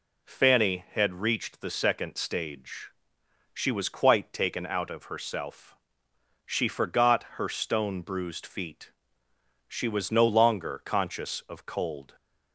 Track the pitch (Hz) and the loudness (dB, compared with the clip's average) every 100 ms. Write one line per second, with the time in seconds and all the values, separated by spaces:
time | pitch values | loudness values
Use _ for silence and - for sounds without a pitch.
0 | _ _ - - 131 127 104 90 - 113 | _ _ -20 2 6 6 4 0 -6 0
1 | 101 90 110 113 - _ 95 - 110 95 | 0 0 -2 -2 -6 _ -8 0 0 0
2 | 85 - - 90 80 69 - - - _ | -6 -6 -4 -4 -6 -10 -14 -14 -16 _
3 | _ _ _ _ _ - 139 104 92 - | _ _ _ _ _ -6 -2 -2 -4 4
4 | 131 113 - - 95 87 85 92 85 80 | 6 6 2 -2 -2 -2 -4 -4 -4 -8
5 | - 80 - 85 73 - - _ _ _ | -10 -10 -6 -6 -6 -10 -20 _ _ _
6 | _ _ _ _ - - 113 - 101 117 | _ _ _ _ -8 -4 -2 -2 0 4
7 | 120 117 - - 98 - - 110 104 95 | 4 4 0 -6 -6 -4 -2 0 0 -4
8 | 87 95 90 82 - - 85 - - _ | -4 -6 -4 -8 -12 -10 -10 -12 -20 _
9 | _ _ _ _ _ _ _ - 117 104 | _ _ _ _ _ _ _ -6 -2 -2
10 | 98 113 117 107 117 104 80 69 - 101 | 2 4 6 6 4 4 -6 -8 -2 0
11 | 92 - 76 - - 85 - - 87 73 | 0 -6 -8 -8 -10 -14 -8 -4 -4 -6
12 | 67 _ _ _ _ | -14 _ _ _ _